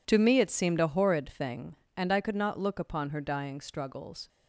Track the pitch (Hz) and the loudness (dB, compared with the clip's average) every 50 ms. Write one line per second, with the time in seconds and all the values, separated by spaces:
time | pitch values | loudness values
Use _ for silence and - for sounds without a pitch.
0 | _ - 226 208 214 233 254 262 214 170 - - 190 175 170 165 165 156 139 185 | _ 4 4 6 8 6 6 6 4 2 0 0 0 0 2 2 2 2 2 2
1 | 202 196 175 151 131 - - - 143 127 120 120 - 170 165 _ _ _ _ - | 2 4 2 0 -2 -6 -8 -6 -6 -6 -4 -8 -10 -14 -16 _ _ _ _ -4
2 | 185 180 196 202 196 226 202 202 208 208 - - 190 202 190 - 170 - - 156 | 0 0 0 0 0 -2 -2 -2 -2 -2 -2 -2 -4 -4 -4 -4 -8 -6 -4 -6
3 | 143 143 147 151 143 147 143 143 143 139 135 135 - - - 160 139 135 - 139 | -4 -4 -6 -6 -4 -4 -4 -4 -6 -8 -10 -12 -12 -10 -8 -8 -8 -8 -10 -12
4 | - 170 165 - - _ _ _ _ | -14 -12 -14 -14 -16 _ _ _ _